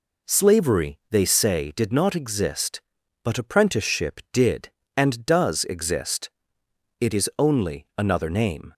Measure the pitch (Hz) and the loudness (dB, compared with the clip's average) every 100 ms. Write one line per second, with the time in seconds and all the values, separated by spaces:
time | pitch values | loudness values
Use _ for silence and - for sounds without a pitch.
0 | _ _ - - 202 220 156 95 73 73 | _ _ -4 2 6 6 4 2 0 -8
1 | _ 107 92 - 110 85 73 - 110 131 | _ 2 2 2 2 0 -4 -4 -2 0
2 | 196 180 123 104 85 71 - - _ _ | 0 -2 -6 -2 -2 -2 -8 -8 _ _
3 | _ _ - 110 - 120 107 110 - - | _ _ -4 -4 0 2 2 0 -4 -4
4 | 78 - _ 123 120 67 - _ _ - | -4 -8 _ 0 2 0 -10 _ _ 0
5 | 139 120 113 165 139 78 - 85 82 80 | 0 -2 0 2 2 -2 -6 -6 -4 -4
6 | - - - _ _ _ _ _ _ _ | -4 -8 -10 _ _ _ _ _ _ _
7 | 117 107 - - 151 143 87 73 _ - | -2 -2 -2 0 2 2 0 -6 _ -4
8 | 104 85 82 92 113 76 76 | 0 0 0 0 -2 -4 -12